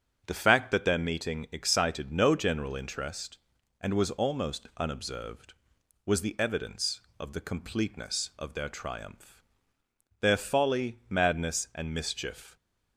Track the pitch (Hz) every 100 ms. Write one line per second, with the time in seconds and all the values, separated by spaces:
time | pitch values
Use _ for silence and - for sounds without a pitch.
0 | _ _ - - 107 123 - 101 - 85
1 | 85 82 - 80 76 80 - 95 85 78
2 | 69 82 120 156 95 76 69 67 67 -
3 | 67 - - - _ _ _ _ 98 98
4 | 92 - 123 147 80 73 - - 80 67
5 | - 64 57 58 - _ _ _ _ _
6 | - 101 101 - 117 92 60 50 - -
7 | _ _ 76 78 - 85 - 110 107 -
8 | 57 - - - 76 73 73 - 73 60
9 | 50 - - - _ _ _ _ _ _
10 | _ _ 104 101 - 139 139 127 123 117
11 | _ 92 90 82 82 - - - 80 80
12 | 78 - 69 - - _ _ _ _